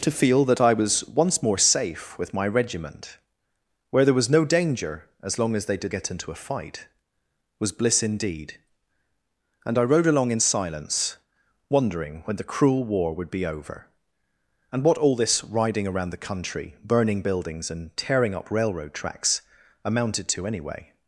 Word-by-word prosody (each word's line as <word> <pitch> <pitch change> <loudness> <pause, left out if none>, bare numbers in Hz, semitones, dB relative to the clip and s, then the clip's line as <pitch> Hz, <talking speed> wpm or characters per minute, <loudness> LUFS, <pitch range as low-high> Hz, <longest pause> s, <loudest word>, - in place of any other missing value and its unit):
To - - +2
feel 140 -2 +4
that 125 -2 +3
I 120 -2 +7
was 105 -1 +2
once 160 0 +2
more 105 -5 +1
safe - - +3
with - - -7
my 100 +1 -1
regiment, 100 -9 -4 0.7
where 135 - +5
there 135 -1 +5
was 130 +1 +2
no 160 +1 +6
danger 160 - -1
as - - -4
long 115 -1 0
as 105 - -4
they 100 - -1
did 100 +1 -7
get 100 -2 -5
into 90 -3 -8
a - - -14
fight, - - -9 0.7
was 105 -2 0
bliss 115 +5 +3
indeed, 105 -8 -5 1.1
and 115 +2 0
I - - +5
rode 155 +7 +4
along 135 -6 +3
in 115 - -2
silence, 80 -9 +1 0.5
wondering 85 - -1
when 105 - -4
the - - -9
cruel 130 -3 +3
war 95 -8 -2
would 90 -2 -8
be 95 -2 -3
over, 75 -2 -10 0.9
and 130 +1 -2
what 165 +1 +4
all 140 -3 +4
this 115 -2 +2
riding 110 -2 -1
around 90 -2 -4
the 90 - -11
country, 90 -5 -7
burning 110 -3 +1
buildings 85 -4 -4
and 80 0 -12
tearing 125 -7 +1
up - - -10
railroad 105 -9 -2
tracks - - -1 0.4
amounted 115 +1 -1
to, - - -1
anyway. - - -9
110 Hz, 170 wpm, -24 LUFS, 90-125 Hz, 1.1 s, I